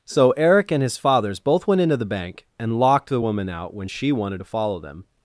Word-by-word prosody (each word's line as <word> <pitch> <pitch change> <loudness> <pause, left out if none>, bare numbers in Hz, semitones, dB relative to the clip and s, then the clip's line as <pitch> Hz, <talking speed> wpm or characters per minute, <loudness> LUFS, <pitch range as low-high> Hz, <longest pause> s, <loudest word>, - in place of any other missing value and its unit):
So 125 -1 +4
Eric 175 +7 +4
and 145 -4 +1
his 125 -4 -2
fathers 115 -9 +1
both 170 - 0
went 195 -2 +3
into 165 -5 +3
the 115 - -5
bank 95 -3 -8
and 115 0 -3
locked 135 +2 +3
the 130 -4 -1
woman 105 -4 -3
out 90 +1 -10
when 100 -2 -10
she 135 +9 -3
wanted 100 -7 -4
to 95 - -13
follow 105 -3 -4
them. 80 +5 -17
115 Hz, 240 wpm, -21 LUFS, 95-140 Hz, -, So